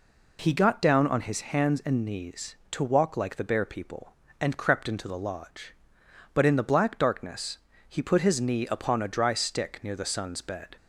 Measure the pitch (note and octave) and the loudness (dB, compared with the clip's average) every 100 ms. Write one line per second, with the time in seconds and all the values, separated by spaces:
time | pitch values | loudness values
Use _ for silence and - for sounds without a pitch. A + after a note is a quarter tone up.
0 | _ _ _ - E3 D3+ G3+ - D#3+ C3+ | _ _ _ -2 -2 4 2 4 4 6
1 | C#3+ B2+ A2 G#2+ - D3 D3 C#3+ D3 B2+ | 4 0 -2 -8 -2 0 2 0 0 -2
2 | G#2+ G2+ F2 - - - _ - C3 C3+ | -2 -6 -8 -12 -14 -16 _ -6 2 4
3 | C3 - G2 - G2+ A2 G2+ G2+ F2 - | 4 -2 -4 -4 -2 0 0 -6 -12 -14
4 | - _ _ _ C#3+ C3 - C3 - A2 | -16 _ _ _ -2 0 2 2 0 -6
5 | - F#2 G2+ F2+ D#2+ - - _ _ _ | -6 -6 -6 -8 -12 -18 -18 _ _ _
6 | _ - - - C#3+ C#3 A#2 C#3+ G#3 - | _ -20 -4 2 4 4 4 2 2 2
7 | C3+ - F#2 - - - _ _ _ - | 0 0 -10 -10 -10 -12 _ _ _ -8
8 | - F3+ F#3+ C#3 B2 A#2+ A#2+ G#2+ - A#2+ | 2 4 4 2 0 0 -2 -2 0 0
9 | G#2 A#2 A#2 A2+ - - - - G#2+ G2 | 0 0 0 0 -2 -2 -4 -8 -8 -6
10 | F#2+ - F#2 E2+ - F2+ E2 - | -4 -4 -6 -8 -8 -10 -12 -20